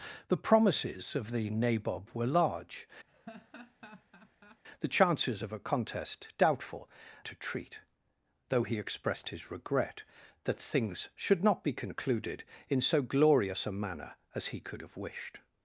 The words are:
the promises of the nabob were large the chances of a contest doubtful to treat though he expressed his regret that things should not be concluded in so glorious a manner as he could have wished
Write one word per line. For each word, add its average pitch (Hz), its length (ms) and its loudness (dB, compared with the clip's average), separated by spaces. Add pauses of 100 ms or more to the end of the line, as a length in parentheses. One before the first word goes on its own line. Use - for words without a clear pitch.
(280)
the 180 140 2
promises - 720 4
of 113 140 -2
the 113 220 0
nabob 110 640 0
were 117 100 0
large 127 640 0 (1900)
the - 120 -2
chances 139 500 4
of 104 80 -6
a 107 80 -6
contest - 800 -4
doubtful - 540 0 (340)
to - 120 -12
treat - 460 -8 (680)
though 123 160 2
he 113 160 -2
expressed - 500 -4
his - 220 -10
regret - 500 -2 (400)
that - 180 -2
things 110 540 -2
should 175 300 2
not 208 180 4
be 139 120 0
concluded 104 680 -4 (240)
in 131 140 2
so 143 220 2
glorious 135 640 4
a 101 40 -2
manner 92 440 -6 (180)
as - 140 -4
he 95 120 -6
could - 220 -10
have 82 140 -14
wished - 460 -8 (240)